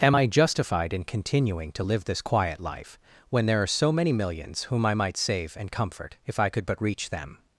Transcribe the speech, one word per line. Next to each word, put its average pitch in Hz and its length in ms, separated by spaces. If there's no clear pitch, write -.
Am 139 140
I 139 140
justified 101 640
in 92 120
continuing 101 680
to - 100
live 98 220
this - 180
quiet 92 380
life 80 400
when 120 160
there 107 180
are 95 40
so 151 260
many 165 180
millions 90 540
whom 117 200
I 107 80
might 101 220
save 87 420
and 101 140
comfort - 460
if - 100
I 104 120
could 98 160
but 104 180
reach 107 280
them?" 76 280